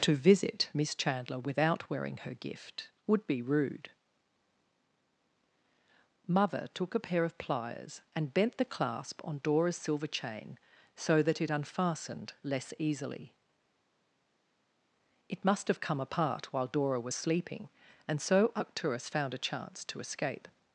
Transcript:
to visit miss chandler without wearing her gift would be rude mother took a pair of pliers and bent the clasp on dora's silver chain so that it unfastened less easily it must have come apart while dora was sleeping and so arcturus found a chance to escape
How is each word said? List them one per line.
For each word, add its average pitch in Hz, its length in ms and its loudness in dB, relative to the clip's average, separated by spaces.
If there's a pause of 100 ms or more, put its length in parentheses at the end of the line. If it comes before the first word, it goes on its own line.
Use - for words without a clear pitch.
to 156 140 4
visit 175 580 6
miss 151 220 0
chandler 127 460 -2
without 143 500 2
wearing 139 280 -4
her 123 140 -8
gift - 580 -12 (140)
would 208 220 4
be 123 160 0
rude 139 460 0 (2250)
mother 185 480 2
took 180 220 -4
a 233 60 2
pair 170 240 2
of 160 120 -4
pliers 120 640 -4 (140)
and 151 180 -2
bent 220 260 2
the 254 60 2
clasp 127 600 -4
on 147 180 -4
dora's 160 320 4
silver 151 320 -4
chain 123 500 -8 (380)
so 156 280 4
that 156 180 2
it 156 100 0
unfastened 151 840 -2 (120)
less 139 340 -4
easily 143 540 -4 (2000)
it - 160 -10
must 196 240 2
have 165 120 0
come 147 200 -2
apart 135 520 -2
while 127 140 0
dora 135 340 0
was 123 140 -6
sleeping - 560 -2 (400)
and 151 100 -2
so 196 380 4
arcturus - 540 -4
found 139 240 -2
a 127 40 -8
chance - 460 -6
to - 160 -8
escape - 480 -6 (260)